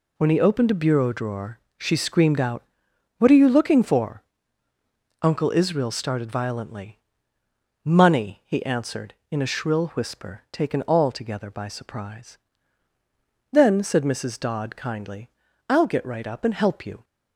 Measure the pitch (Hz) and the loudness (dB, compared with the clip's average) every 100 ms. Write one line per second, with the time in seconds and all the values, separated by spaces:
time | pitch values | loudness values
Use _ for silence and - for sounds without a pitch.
0 | _ _ 156 156 175 214 233 196 156 151 | _ _ 2 4 4 4 0 2 2 2
1 | 123 117 110 98 101 117 _ _ - 156 | 2 -2 -6 -6 -10 -12 _ _ -4 -2
2 | - - 160 143 123 120 _ _ _ _ | 0 2 2 2 -2 -6 _ _ _ _
3 | _ _ 247 285 277 262 320 285 - 135 | _ _ 6 8 8 4 4 2 4 0
4 | 110 107 _ _ _ _ _ _ _ _ | -2 -10 _ _ _ _ _ _ _ _
5 | _ _ 160 156 156 160 185 156 120 - | _ _ -2 0 0 0 0 -2 -4 -6
6 | - 127 117 123 123 120 98 107 98 - | -6 -6 -6 -4 -4 -6 -10 -12 -16 -20
7 | _ _ _ _ _ _ _ _ 147 175 | _ _ _ _ _ _ _ _ 2 6
8 | 180 147 104 - _ 151 131 123 117 110 | 8 6 -2 -12 _ -6 -4 -6 -6 -12
9 | 107 _ _ 151 135 - 156 156 170 - | -12 _ _ -4 -4 -4 -2 -2 -2 -4
10 | 113 - - 98 _ - 147 143 - 165 | -6 -8 -16 -16 _ -6 -4 -4 0 2
11 | 143 - 113 104 104 104 104 - - 113 | 2 -2 -10 -10 -10 -12 -12 -12 -14 -12
12 | 101 113 123 - _ _ _ _ _ _ | -12 -16 -20 -20 _ _ _ _ _ _
13 | _ _ _ _ _ 285 262 196 202 170 | _ _ _ _ _ 4 6 4 0 0
14 | 143 127 127 113 123 113 107 - 127 107 | 0 -4 -6 -6 -6 -6 -8 -8 -8 -8
15 | 101 101 120 _ _ _ - 285 302 139 | -10 -14 -16 _ _ _ 0 0 2 -2
16 | 127 113 113 113 233 202 202 - 101 - | -4 -10 -8 -4 -4 0 -2 -2 -12 -14
17 | _ _ _ | _ _ _